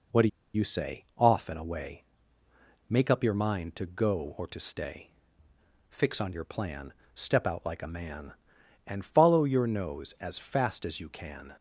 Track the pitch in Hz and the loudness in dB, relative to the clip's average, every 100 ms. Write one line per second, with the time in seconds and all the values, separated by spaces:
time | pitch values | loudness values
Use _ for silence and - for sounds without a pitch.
0 | _ 117 110 _ _ 104 104 - 69 69 | _ 4 4 _ _ -2 0 -2 -4 -8
1 | _ - 117 107 - 80 82 82 71 82 | _ 4 6 6 -2 -8 -6 -6 -8 -12
2 | _ _ _ _ _ _ _ _ _ 120 | _ _ _ _ _ _ _ _ _ 2
3 | 135 127 117 101 107 98 85 - 90 90 | 4 2 2 2 0 -2 -6 -8 -10 0
4 | 110 92 73 - 87 - - - 73 - | 0 0 -4 -8 -8 -6 -6 -6 -8 -10
5 | - _ _ _ _ _ _ _ _ - | -20 _ _ _ _ _ _ _ _ -2
6 | 143 - 98 85 78 - 95 73 69 - | 0 0 -4 -4 -6 -4 -4 -6 -10 -16
7 | _ - - 131 95 82 82 80 80 85 | _ -4 2 4 2 -2 -6 -6 -8 -8
8 | 85 76 71 - _ _ _ _ - 101 | -8 -10 -14 -18 _ _ _ _ -8 -8
9 | - - 170 165 147 131 120 104 85 73 | 2 6 8 6 4 2 2 0 -4 -6
10 | 69 - 90 - - 135 120 - 85 76 | -10 -8 -8 -8 -4 0 0 -2 -6 -8
11 | 80 - 78 69 69 - | -12 -12 -12 -12 -16 -18